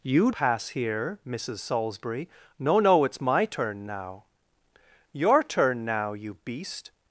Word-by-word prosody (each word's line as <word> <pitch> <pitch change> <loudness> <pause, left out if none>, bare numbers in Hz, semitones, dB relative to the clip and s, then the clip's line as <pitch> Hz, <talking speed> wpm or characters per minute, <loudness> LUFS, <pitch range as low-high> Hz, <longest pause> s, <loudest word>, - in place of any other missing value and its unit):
"You 155 - +4
pass 120 - 0
here, 120 - -3
Missus 115 -6 -7
Salisbury. 115 - -4 0.3
No 155 +9 +4
no 185 -7 +7
it's 135 - -3
my 135 +9 +3
turn 105 - -5
now." 95 -1 -10 0.9
"Your - - +5
turn 125 -3 +1
now, 105 -2 -2
you 105 -1 -11
beast!" 135 +10 -9
115 Hz, 135 wpm, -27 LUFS, 105-140 Hz, 0.9 s, no